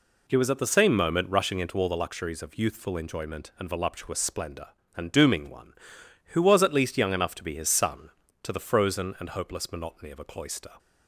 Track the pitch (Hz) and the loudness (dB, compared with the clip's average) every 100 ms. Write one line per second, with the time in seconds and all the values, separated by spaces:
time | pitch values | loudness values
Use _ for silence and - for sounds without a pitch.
0 | _ _ _ 131 127 135 123 - 208 110 | _ _ _ 2 4 0 2 4 6 6
1 | 82 87 92 95 - 92 85 98 90 85 | 4 2 2 0 0 -4 -4 -2 0 0
2 | 85 - 85 80 78 - 110 - - 90 | -4 -6 -8 -8 -10 -4 -4 -2 -6 -6
3 | 82 85 78 78 - _ 92 85 87 - | -6 -8 -8 -10 -14 _ -8 -4 -4 -4
4 | - - - - 78 69 - _ _ - | -10 -6 -4 -4 -8 -10 -18 _ _ -10
5 | 85 139 147 90 69 64 - _ - - | 0 4 6 4 -4 -18 -20 _ -20 -20
6 | - _ _ 165 180 202 185 147 127 - | -20 _ _ 2 6 6 6 2 0 0
7 | 101 92 87 - 82 76 80 - 87 - | 0 0 -2 -4 -10 -6 -2 0 0 -4
8 | - _ _ _ - 98 - 113 98 95 | -20 _ _ _ -10 -8 0 2 2 0
9 | 95 98 87 101 87 90 - 87 82 _ | -6 -8 -10 -8 -8 -8 -8 -8 -10 _
10 | 76 73 73 - 73 - - - _ _ | -16 -16 -14 -12 -10 -10 -12 -20 _ _